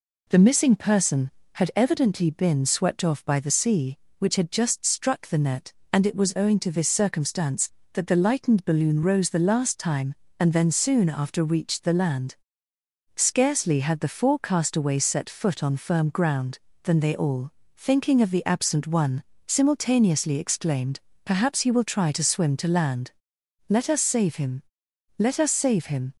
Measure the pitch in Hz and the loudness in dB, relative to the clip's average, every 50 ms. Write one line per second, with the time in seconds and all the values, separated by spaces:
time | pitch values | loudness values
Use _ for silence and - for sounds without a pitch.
0 | _ _ _ _ _ _ - 180 185 233 277 - 320 277 214 - - 208 214 202 | _ _ _ _ _ _ 6 8 8 8 6 4 4 4 2 2 2 0 2 2
1 | - - 147 139 131 135 _ - - _ _ - 190 165 - 202 247 254 330 - | 2 0 0 -2 -2 -4 _ -16 -20 _ _ -2 -2 0 2 0 0 2 2 0
2 | 277 214 180 - 175 160 151 - 185 175 151 139 135 - - - 185 180 - - | 0 0 0 0 -2 -2 0 0 0 0 2 0 0 0 -2 0 -2 -2 -2 -2
3 | - 170 151 - _ - 143 139 135 143 - - - 240 220 170 131 131 135 _ | -2 -2 -2 -2 _ -2 -2 -2 -2 -2 -2 -2 0 0 0 0 -2 -4 -8 _
4 | - - - _ 196 196 - 202 180 165 - - 233 240 - - - - - - | -20 -20 -8 _ -4 -2 0 -2 -2 -2 -2 -2 -2 -2 -4 -4 -4 -4 -4 -2
5 | - 262 - - - - 175 151 147 135 131 127 _ - _ - - _ - 196 | -2 -4 -4 -4 -6 -4 -2 -2 0 -2 -4 -6 _ -16 _ -20 -8 _ 0 0
6 | 190 202 - 196 196 180 - 185 202 208 214 190 - 196 156 170 156 - - - | 0 0 0 0 -2 -2 0 0 0 2 2 0 0 -2 -2 -2 -2 -2 0 0
7 | 208 190 - 160 143 - - 190 165 139 135 - - - - - - _ - - | 0 0 0 -2 -4 -4 -4 -4 -4 -2 -2 -4 -6 -8 -8 -20 -20 _ -8 -6
8 | 170 - 180 175 180 208 254 269 - - 226 190 - - 160 156 156 156 151 151 | -2 0 2 2 2 2 0 0 2 2 2 2 2 0 0 2 2 2 2 2
9 | 156 185 196 196 180 - - 165 170 190 214 247 254 247 - - - 175 147 135 | 2 2 2 2 0 0 0 0 2 2 2 0 0 -4 -6 -4 -4 -4 -2 -2
10 | 135 135 143 _ - - _ - 180 170 156 165 165 170 151 - - 269 277 247 | -4 -6 -8 _ -18 -20 _ 0 0 2 4 4 2 2 0 0 0 0 2 2
11 | 196 160 143 147 147 - - 175 160 156 165 160 - - - - _ 170 170 180 | 2 2 0 -2 -6 -4 -2 -4 -2 0 -2 -4 -2 -6 -10 -4 _ 0 0 2
12 | 190 170 139 131 131 131 - _ _ _ _ _ _ _ _ _ _ _ _ _ | 0 0 -2 -4 -6 -8 -10 _ _ _ _ _ _ _ _ _ _ _ _ _
13 | _ _ _ - - - - 254 254 277 294 - - 180 151 139 131 156 165 151 | _ _ _ -2 -2 0 2 2 2 2 0 -2 0 0 0 0 2 0 -2 -2
14 | - 143 - - 240 262 294 285 - - 190 170 156 - - 165 143 143 139 139 | -2 -6 -2 0 0 0 0 0 -2 0 0 0 0 0 -2 -2 -2 0 0 0
15 | - - - 147 - - - - - 202 156 - 156 143 139 139 - - 175 165 | -2 -2 -2 -4 -6 -6 -10 -4 -2 -2 -2 0 -2 -2 -2 -4 -2 -2 0 0
16 | 156 151 - - 180 156 143 135 127 127 127 - _ - - _ _ - 165 160 | 0 0 0 0 0 0 0 -2 -4 -6 -8 -12 _ -20 -20 _ _ 0 2 2
17 | 147 151 156 - 165 147 135 127 127 143 _ - - _ _ _ - - 269 277 | 2 0 -2 -2 -2 -2 -2 -4 -6 -10 _ -20 -20 _ _ _ -2 0 0 0
18 | - 294 277 247 233 190 180 180 - 175 180 - - - - 151 143 160 160 170 | 2 2 4 4 4 2 0 -2 0 -2 -2 -2 -2 -2 -2 -2 -2 0 0 0
19 | 151 135 131 139 - - - - _ - - - 277 285 294 - - 233 254 247 | 0 0 -2 -4 -8 -12 -20 -20 _ -4 0 2 2 2 2 0 0 0 2 4
20 | 226 185 160 - - 156 143 143 175 - - - - 165 143 131 127 131 139 - | 4 4 2 0 -2 -2 -4 -4 -4 -6 -6 -4 -2 -2 -2 0 -2 -4 -6 -8
21 | _ - - _ _ - 196 185 226 277 - - - 254 233 247 220 - - 208 | _ -20 -20 _ _ -2 0 0 0 0 -2 -2 -2 2 2 2 0 0 -2 0
22 | 180 156 143 - 151 - - - 175 147 139 - - 170 175 175 160 139 127 123 | 0 0 0 0 -2 -2 0 0 0 0 0 0 -2 0 0 0 0 0 -2 -4
23 | 123 - _ _ _ _ _ _ _ _ _ _ _ _ 202 233 247 - 311 294 | -8 -10 _ _ _ _ _ _ _ _ _ _ _ _ 0 0 0 0 -2 -2
24 | - - - 240 208 165 - - 143 131 127 135 _ _ _ _ _ _ _ _ | 0 0 0 0 0 0 -2 -2 -4 -4 -6 -8 _ _ _ _ _ _ _ _
25 | _ _ _ - 202 247 269 - 311 285 - - - 262 233 180 - - 147 131 | _ _ _ -2 -2 -2 0 0 -2 0 0 -2 0 0 0 0 0 -2 -6 -4
26 | 127 131 - _ | -4 -6 -10 _